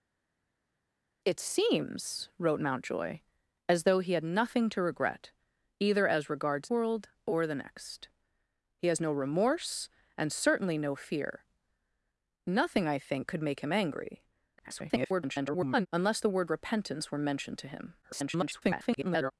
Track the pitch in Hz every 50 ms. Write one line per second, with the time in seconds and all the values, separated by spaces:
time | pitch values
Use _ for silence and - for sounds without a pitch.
0 | _ _ _ _ _ _ _ _ _ _ _ _ _ _ _ _ _ _ _ _
1 | _ _ _ _ _ 190 175 - - - - - 415 480 370 - - - - -
2 | - - - - - - _ - 175 160 151 - 151 139 131 120 - - - 85
3 | 82 - - 160 _ _ _ _ _ _ _ _ _ - 175 175 - 196 185 185
4 | 185 180 180 160 156 165 175 208 240 233 - 247 226 220 - 202 180 170 151 -
5 | 135 92 - - - - _ _ _ _ _ _ _ _ _ _ 196 208 202 202
6 | 196 - 160 156 147 - 151 139 151 147 143 143 143 - 240 233 233 226 226 220
7 | 202 - _ _ _ - 165 165 165 156 151 131 - - _ - - - - -
8 | - - _ _ _ _ _ _ _ _ _ _ _ _ _ _ - 175 165 160
9 | 165 156 147 143 135 139 151 175 208 254 311 349 - - - - - - _ _
10 | _ _ _ - 156 151 - - - 294 311 - 208 180 160 151 147 143 139 -
11 | - - 180 147 - - - - _ _ _ _ _ _ _ _ _ _ _ _
12 | _ _ _ _ _ _ _ _ _ 180 180 233 320 349 - 220 180 151 147 139
13 | - - 143 135 123 - - 165 156 147 135 - - 147 175 214 202 151 - -
14 | - - - - _ _ _ _ _ _ _ - _ - - - - 156 - -
15 | 131 - 190 180 165 135 - 143 139 139 147 180 160 131 131 226 185 _ - 175
16 | 180 208 220 - - 214 185 185 180 170 160 - - - 226 214 196 - 135 156
17 | 151 - 156 147 147 143 143 139 - - - - - 139 147 - - - - _
18 | _ - - - 143 139 - 170 185 190 - - - 196 175 - - - 233 -
19 | 226 190 170 165 147 131 _